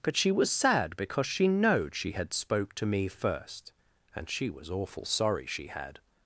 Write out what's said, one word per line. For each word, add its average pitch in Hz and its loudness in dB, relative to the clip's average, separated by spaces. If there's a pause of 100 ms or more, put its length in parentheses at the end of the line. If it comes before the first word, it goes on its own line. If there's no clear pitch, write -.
But 156 0
she 196 4
was 202 4
sad 113 2
because 113 0
she - 2
knowed 190 4
she - -4
HAD 92 -4
spoke - -2
to 110 -2
me 98 2
first, - -4 (440)
and - -8
she - -4
was 78 -10
awful 95 -6
sorry 101 0
she - -8
had. 71 -10 (260)